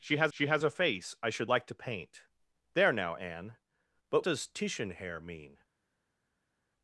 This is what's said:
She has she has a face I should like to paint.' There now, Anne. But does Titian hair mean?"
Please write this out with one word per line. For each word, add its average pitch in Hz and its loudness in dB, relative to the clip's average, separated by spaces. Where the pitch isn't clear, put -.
She 147 0
has 151 4
she 147 0
has 151 4
a 147 4
face 127 0
I 113 0
should 113 -2
like 123 2
to 117 -12
paint.' - -10
There 180 6
now, 90 0
Anne. 90 -10
But - 2
does 156 -2
Titian 135 -4
hair 87 -8
mean?" 78 -14